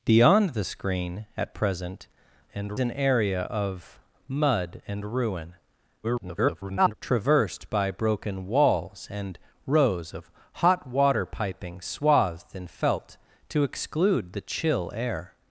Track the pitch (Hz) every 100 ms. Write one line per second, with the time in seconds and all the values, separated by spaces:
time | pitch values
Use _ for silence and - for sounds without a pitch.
0 | - 110 123 208 196 110 98 - 98 92
1 | 90 92 107 - 101 - 104 87 90 95
2 | - _ _ _ _ 104 101 104 123 139
3 | 139 127 104 92 - 110 101 92 - -
4 | _ _ - 139 147 107 87 101 - 101
5 | 104 123 117 90 80 87 _ _ _ _
6 | 113 123 90 87 117 - 98 92 190 104
7 | - 120 107 151 101 - - 104 98 90
8 | 110 107 104 95 95 123 143 90 90 -
9 | - 101 98 90 _ _ - 151 131 90
10 | 80 92 - _ _ - 175 180 131 127
11 | 139 123 92 - 101 - 90 90 - -
12 | 147 143 95 82 - 92 90 - 143 92
13 | - - _ _ _ 151 139 - - 151
14 | 190 151 90 98 - - 160 117 87 110
15 | 123 87 87 _ _